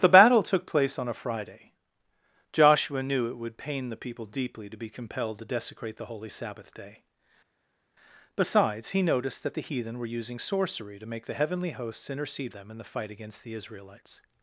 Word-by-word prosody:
The 180 - +8
battle 210 +6 +12
took 190 -2 0
place 140 -3 +2
on 125 - -3
a 120 - -1
Friday. 115 -4 -7 0.8
Joshua 150 -3 +7
knew 130 -3 0
it 120 - -8
would 115 -1 -7
pain 135 -1 -5
the 115 -1 -9
people 120 -2 -8
deeply 110 -1 -6
to - - -13
be 115 -2 -8
compelled 110 -1 -5
to 115 - -11
desecrate 115 -1 -4
the - - -9
holy 110 -2 -9
Sabbath - - -6
day. - - -15 1.3
Besides, 110 +1 +3
he 195 0 +2
noticed 135 -6 0
that - - -3
the - - -2
heathen 120 -4 -5
were 120 - -4
using 120 +1 -5
sorcery 120 - -1
to 110 - -13
make 115 -1 -8
the - - -5
heavenly 180 +3 -1
hosts 115 -5 -5
intercede 140 -3 -4
them 100 +1 -15
in 110 - -12
the 115 - -12
fight 105 +1 -6
against 105 0 -8
the 115 - -10
Israelites. 100 -3 -10
120 Hz, 190 wpm, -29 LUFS, 110-140 Hz, 1.3 s, battle